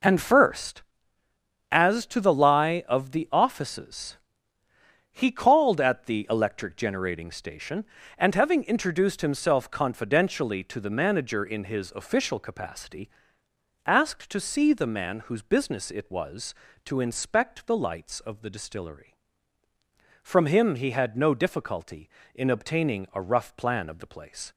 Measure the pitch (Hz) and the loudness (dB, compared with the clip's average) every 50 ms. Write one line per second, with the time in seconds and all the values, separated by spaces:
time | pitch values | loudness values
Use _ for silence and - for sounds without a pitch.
0 | - 185 190 170 - - 240 277 269 - - - - - - - - _ _ _ | 6 6 4 4 2 4 6 6 6 6 2 -6 -12 -12 -14 -18 -20 _ _ _
1 | _ _ _ _ _ _ _ _ _ _ _ _ _ _ - 160 170 185 214 240 | _ _ _ _ _ _ _ _ _ _ _ _ _ _ 4 4 4 4 4 0
2 | 226 _ - 247 190 196 156 135 147 143 143 147 151 160 170 175 - - 123 131 | -4 _ -4 2 2 4 4 6 6 6 6 6 4 2 0 -4 -2 0 -2 -2
3 | 135 131 123 165 156 - - 165 220 254 - - 147 - - - 71 - - - | -2 -2 -4 -6 -4 0 4 4 4 2 2 -8 -8 -8 -8 -12 -14 -14 -14 -14
4 | - - - _ _ _ _ _ _ _ _ _ _ _ _ _ _ _ _ _ | -14 -14 -16 _ _ _ _ _ _ _ _ _ _ _ _ _ _ _ _ _
5 | _ _ _ - 254 262 247 - - 240 277 320 302 254 190 147 135 127 123 - | _ _ _ -2 -2 -2 -2 2 4 6 6 6 6 4 2 4 2 2 2 0
6 | _ - 113 107 101 - 113 113 110 101 - - - 92 80 - 120 104 98 95 | _ -4 -4 -4 0 0 0 2 2 0 -2 -6 -10 -10 -6 -4 -4 -4 -2 -2
7 | 92 92 87 80 82 85 - - - - 76 78 - - 147 202 214 _ _ - | -4 -4 -4 -6 -10 -12 -14 -12 -12 -12 -12 -12 -10 -8 -6 -8 -8 _ _ -20
8 | - - - - 170 190 185 190 262 302 359 302 - - 226 226 - 185 160 170 | -20 -20 -4 0 0 2 4 2 2 2 2 -2 0 -2 -4 -2 -2 -2 0 2
9 | 190 196 - - - 147 139 - - 175 147 131 - - - - 147 127 113 - | 0 0 0 -2 -2 -2 -2 -2 0 2 2 2 0 -4 -4 -2 -2 -2 -2 -6
10 | 117 98 139 160 190 185 - - 147 113 101 95 95 - - 123 98 101 104 123 | -2 2 4 4 4 2 -2 -4 -4 -4 -4 -6 -6 -8 -10 -8 -6 -4 -2 0
11 | 160 202 208 170 139 117 117 104 101 92 110 104 98 95 113 104 92 - - 101 | 0 0 0 0 -2 -2 -4 -4 -4 -4 -6 -8 -6 -6 -6 -6 -6 -6 -10 -14
12 | - - - 269 - - 135 104 - - - - 101 - - - - - - - | -6 -2 0 0 0 -2 -6 -6 -8 -12 -12 -10 -12 -12 -12 -16 -18 -16 -14 -14
13 | 98 _ _ _ _ _ _ _ _ _ _ _ _ _ _ _ _ - 185 247 | -14 _ _ _ _ _ _ _ _ _ _ _ _ _ _ _ _ 2 4 4
14 | 311 - - - - _ - 202 - - - 285 294 302 285 214 151 117 110 101 | 2 2 -6 -16 -14 _ -6 -6 -6 -4 0 2 4 4 4 2 0 -2 -2 -4
15 | 90 87 101 110 - - 120 110 - _ 208 269 285 - - 98 - - - 104 | -4 -4 -6 -10 -8 -8 -8 -8 0 _ 2 2 2 0 -6 -8 -8 -8 -8 -8
16 | - _ 92 90 80 71 78 107 - - - - - - _ _ _ - 147 131 | -8 _ -6 -6 -6 -6 -8 -12 -12 -14 -14 -18 -20 -20 _ _ _ -4 -2 -2
17 | 127 120 113 - - - - 220 254 - _ - - - 233 214 139 85 82 82 | -2 -2 -4 -6 -8 0 2 2 2 2 _ -16 -4 -2 -2 -2 -2 -4 -6 -8
18 | - - - - - 104 104 104 113 107 95 107 - - - 104 87 80 73 69 | -12 -14 -14 -10 -10 -10 -12 -10 -12 -12 -10 -10 -14 -10 -10 -10 -10 -10 -14 -16
19 | - _ _ _ _ _ _ _ _ _ _ _ _ _ _ _ _ _ _ _ | -20 _ _ _ _ _ _ _ _ _ _ _ _ _ _ _ _ _ _ _
20 | _ _ _ _ _ - - 180 165 139 160 214 233 - 147 120 131 135 113 135 | _ _ _ _ _ 4 4 4 4 6 4 4 4 4 0 -2 -4 -2 0 0
21 | 127 120 107 123 147 156 143 113 180 - - 156 - - 101 85 - - 87 78 | -2 -2 0 2 2 2 2 2 0 -2 -2 -6 -6 -6 -8 -8 -8 -12 -16 -16
22 | 78 _ _ - - _ _ - 131 131 123 107 - - 156 165 160 147 110 98 | -16 _ _ -20 -20 _ _ -4 0 0 0 0 -2 -4 -2 0 0 0 -2 -4
23 | 95 _ - 98 92 90 120 120 - - _ - - 120 123 110 85 78 80 85 | -8 _ -8 -8 -2 0 0 0 0 -2 _ -4 -2 -2 -2 -2 -4 -6 -10 -14
24 | - - - - 76 73 - - - - _ | -16 -18 -16 -18 -18 -16 -16 -16 -16 -14 _